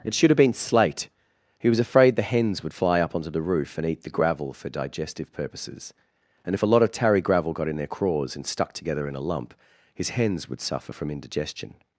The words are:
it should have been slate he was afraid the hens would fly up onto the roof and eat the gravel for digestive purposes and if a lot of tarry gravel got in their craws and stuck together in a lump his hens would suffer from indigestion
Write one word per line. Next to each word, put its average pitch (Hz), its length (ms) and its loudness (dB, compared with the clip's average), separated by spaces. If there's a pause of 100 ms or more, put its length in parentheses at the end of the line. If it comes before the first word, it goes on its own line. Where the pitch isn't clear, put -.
it 110 100 -6
should - 160 4
have 151 80 6
been 135 160 6
slate - 560 2 (500)
he 120 100 2
was 117 120 4
afraid 131 340 6
the 107 80 0
hens 113 400 0
would 78 120 -8
fly 87 260 2
up 82 160 -2
onto 80 140 -4
the 80 120 -2
roof 80 360 -2
and 80 80 -4
eat 82 160 -4
the 78 80 -10
gravel 73 420 -2
for - 160 -14
digestive 71 640 -8
purposes - 600 -10 (520)
and 90 100 -2
if 98 100 0
a 107 100 4
lot 117 100 6
of 107 80 4
tarry 104 320 2
gravel 82 320 0
got 78 140 -4
in 76 80 -4
their 73 100 -4
craws 78 500 -2
and 71 80 -10
stuck - 280 -4
together 73 360 -4
in 69 80 -8
a 67 40 -8
lump 73 340 -6 (400)
his - 160 -6
hens 101 380 -2
would 65 120 -10
suffer - 320 -6
from 76 200 -6
indigestion 71 640 -8 (240)